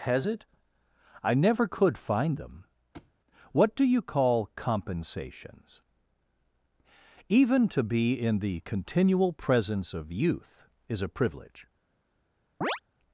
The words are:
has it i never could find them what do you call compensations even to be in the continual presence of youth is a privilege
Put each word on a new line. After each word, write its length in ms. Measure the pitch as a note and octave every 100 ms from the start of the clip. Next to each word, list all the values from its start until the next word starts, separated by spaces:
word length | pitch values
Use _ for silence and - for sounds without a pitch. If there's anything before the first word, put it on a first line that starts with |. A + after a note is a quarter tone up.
has 260 | - B2+ D#3+
it 200 | A3 _ _ _ _ _ _ _ -
i 120 | G2+
never 340 | B2+ F#3 A#3 A3+
could 300 | - F#3+ A#2+
find 400 | - G#2+ D#3 B2+
them 260 | C2 D2+ - _ _ - _ _ _ _ -
what 240 | C#3 G#3+ -
do 80 |
you 160 | C4+ B3
call 460 | - D3 B2+ A#2 G#2
compensations 1300 | - - G#2+ - E2+ E2 F#2+ C2 - - - - - _ _ _ _ _ _ _ _ _ _ _ _ - - _
even 400 | A#3 B3+ C4 A#3
to 120 | -
be 320 | A2 A#2 A#2
in 240 | B2 A#2 G#2+
the 220 | G2+ F2
continual 760 | - G#2 F#2 F3 F#3 F#3 F#3
presence 580 | D#3+ - B2 G2+ G#2 F#2
of 200 | F2 D#2
youth 560 | F2 E3 G#2+ - _ _ _ _
is 140 | G#2+
a 80 | F#2
privilege 580 | - A#2+ C#2 - - - _ _ _ _ _ _ _ _ _ A#3 - _ _ _